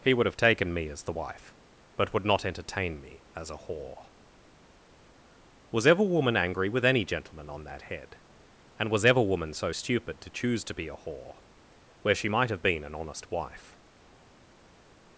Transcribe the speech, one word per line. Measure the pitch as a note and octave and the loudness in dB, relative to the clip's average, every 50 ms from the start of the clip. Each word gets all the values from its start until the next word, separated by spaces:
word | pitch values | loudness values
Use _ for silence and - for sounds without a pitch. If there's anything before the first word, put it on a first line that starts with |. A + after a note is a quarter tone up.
| - | 4
He | C3 C3 | 4 4
would | A#2+ A2 | 6 4
have | G2 - | 2 2
taken | - A#2+ A#2 A2 - F#2+ F2 F2 | 4 4 4 4 4 0 -2 -2
me | F2 D#2+ D#2 | -4 -4 -6
as | D2 - - | -8 -10 -8
the | - | -8
wife, | E2 E2+ D2+ C2 - - - - - - - - - - - - - | -6 -6 -6 -8 -10 -14 -18 -20 -20 -20 -20 -20 -20 -20 -20 -14 -2
but | - G2+ - - | -2 -2 0 0
would | G#2+ F#2+ | 0 4
not | G#2 G2+ - - | 4 4 4 2
entertain | G2 E2+ - F2 - - G2 F#2+ F2 D#2+ C#2+ | -4 -6 -6 -10 -8 -6 -4 -4 -4 -6 -8
me | C2+ C2+ - - - - - | -14 -18 -20 -20 -20 -16 -14
as | E2 D#2+ D#2 | -12 -12 -10
a | D#2 | -12
whore. | D2 - - F2 D2+ C2+ C2 - - - - - - - - - - - - - - - - - - - - - - - - - - - - - - - - - - - - | -12 -10 -10 -10 -10 -10 -12 -14 -16 -20 -20 -20 -20 -20 -20 -20 -20 -20 -20 -20 -20 -20 -20 -20 -20 -20 -20 -20 -20 -20 -20 -20 -20 -20 -20 -20 -20 -20 -20 -20 -20 -14 -4
Was | A#2 A2+ A2 | -2 4 6
ever | C#3+ E3+ F3+ G#3+ | 6 6 6 4
woman | F#3+ F3+ E3 C3+ B2+ A2+ | 2 4 4 4 4 4
angry | G2+ F2 F2+ F2+ F2+ F#2+ G2+ | 4 2 2 0 0 -2 0
with | A2 B2+ A#2+ | 0 2 2
any | B2+ C3 B2 F#2+ | 4 4 2 0
gentleman | - F2 D#2 D2 - - D2+ D2 D2 | 0 -4 -6 -6 -10 -16 -16 -14 -12
on | D2 D2+ D2+ | -12 -12 -12
that | C#2+ C#2 C#2 | -14 -14 -16
head? | - - F2+ D2+ B1+ - - - - - - - - - - - - - - | -10 -10 -10 -12 -12 -16 -20 -20 -20 -20 -20 -20 -20 -20 -20 -20 -20 -20 -6
And | - A2 G#2+ | -4 0 2
was | A2 G#2 G2 | 2 6 6
ever | B2 B2 B2+ | 6 6 6
woman | A2+ G2 F#2+ E2+ E2 D#2 D2+ | 4 4 2 0 -2 -6 -6
so | - - F2+ | -4 -4 -4
stupid | D#2+ - - - B2 A2+ - - D#2 - | -4 -4 -2 -2 -2 -2 -2 -4 -12 -12
to | - F2+ | -14 -14
choose | - - - B2 A#2+ G#2+ - | -8 -4 -2 -2 -2 -2 -4
to | - - | -8 -10
be | - E2 | -8 -8
a | D2+ C#2 | -10 -10
whore, | - - E2 D2+ C2 B1+ C#2 - - - - - - - - - - - - - - | -10 -10 -10 -10 -10 -12 -16 -18 -20 -20 -20 -20 -20 -20 -20 -20 -20 -20 -20 -20 -2
where | - G#2+ G2 | 2 2 2
she | - - | 2 2
might | G#2 G#2 A#2 B2+ A2+ | 0 2 2 2 2
have | G#2+ F2 | 0 0
been | - G2 E2+ D#2 D2 | 0 0 0 0 -6
an | D2 D2+ | -10 -10
honest | D2+ D#2+ D#2 C#2+ - - - | -10 -10 -10 -10 -14 -10 -6
wife? | F2+ E2+ D#2 - - - - - - - - - _ - - - - - - - - - - - - - - - - - - - - - - - - | -6 -4 -4 -6 -10 -18 -20 -20 -20 -20 -20 -20 _ -20 -20 -20 -20 -20 -20 -20 -20 -20 -20 -20 -20 -20 -20 -20 -20 -20 -20 -20 -20 -20 -20 -20 -20